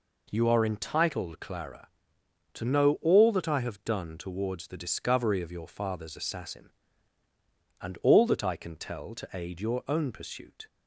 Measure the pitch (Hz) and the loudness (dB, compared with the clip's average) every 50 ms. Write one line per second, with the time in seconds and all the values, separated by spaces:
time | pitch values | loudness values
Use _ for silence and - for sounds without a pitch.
0 | _ _ _ _ _ - - 110 117 117 117 117 110 110 107 - - - - 156 | _ _ _ _ _ -4 0 2 4 4 4 4 4 2 0 -4 -6 -2 2 2
1 | 165 165 - 120 95 82 82 _ - - 95 87 80 69 62 62 - _ _ _ | 2 2 0 -2 -4 -4 -8 _ -8 -8 -6 -6 -6 -8 -12 -16 -18 _ _ _
2 | _ _ _ _ _ _ _ _ _ _ _ - 113 120 135 143 143 143 147 - | _ _ _ _ _ _ _ _ _ _ _ -4 -2 2 4 6 6 4 4 4
3 | - 160 180 202 220 233 208 190 - 165 151 135 120 123 107 - _ - 110 98 | 4 6 8 8 8 8 6 0 0 0 -2 0 0 -2 -6 -4 _ -2 -2 -2
4 | 87 80 80 78 - 98 90 95 98 95 95 90 - - 95 85 87 85 - - | -2 -6 -8 -8 -8 -6 -4 -2 -2 -2 -2 -6 -8 -12 -12 -10 -6 -6 -6 -4
5 | - 123 127 127 123 110 101 92 87 82 87 85 82 - - - 104 95 92 85 | 0 0 0 2 2 2 0 0 -2 -4 -8 -10 -10 -12 -8 -6 -4 -4 -4 -6
6 | 82 80 - - - - - 92 92 - - 57 - - _ _ _ _ _ _ | -8 -12 -10 -10 -8 -8 -8 -8 -10 -12 -14 -16 -18 -20 _ _ _ _ _ _
7 | _ _ _ _ _ _ _ _ _ _ _ _ _ _ _ _ - 92 92 - | _ _ _ _ _ _ _ _ _ _ _ _ _ _ _ _ -8 -8 -8 0
8 | - 131 156 202 233 208 - - - 95 87 - - 85 80 - - - 87 76 | 4 6 6 6 6 4 0 0 0 -4 -4 -4 -8 -12 -12 -12 -10 -8 -8 -8
9 | 73 87 117 - - - - 92 87 87 90 85 101 110 120 123 - - 147 165 | -8 -10 -10 -12 -12 -8 -8 -6 -6 -6 -6 -4 -4 -2 -2 -4 -2 -2 -2 -2
10 | 156 131 - - - - - - - - _ - - _ _ _ _ | -2 -4 -6 -8 -12 -12 -12 -14 -14 -16 _ -20 -20 _ _ _ _